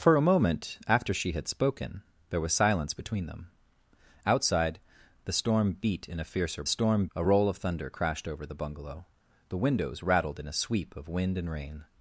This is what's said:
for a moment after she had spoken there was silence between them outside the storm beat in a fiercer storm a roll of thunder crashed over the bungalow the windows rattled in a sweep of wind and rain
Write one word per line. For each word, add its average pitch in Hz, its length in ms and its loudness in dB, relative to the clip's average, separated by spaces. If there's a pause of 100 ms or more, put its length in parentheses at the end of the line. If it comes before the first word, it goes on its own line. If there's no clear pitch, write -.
for 165 140 6
a 147 40 4
moment 143 680 2
after 110 260 2
she 90 200 -2
had 76 140 -4
spoken - 540 -2 (300)
there 85 100 0
was 82 140 0
silence 101 400 2
between 95 320 -6
them 78 240 -12 (760)
outside 85 540 2 (460)
the 90 60 -4
storm 110 420 2
beat 98 360 -2
in 85 100 -4
a 78 60 -4
fiercer 85 400 -2
storm 92 500 2
a 87 100 -2
roll 101 280 4
of 92 80 -6
thunder 80 320 -4
crashed 80 360 -4
over 76 200 -8
the 78 80 -12
bungalow 76 500 -8 (460)
the 92 80 -4
windows 101 440 0
rattled 85 380 2
in 73 80 -10
a 71 60 -10
sweep - 420 -4
of 76 100 -12
wind 90 300 -2
and 85 140 -4
rain 76 340 -8 (160)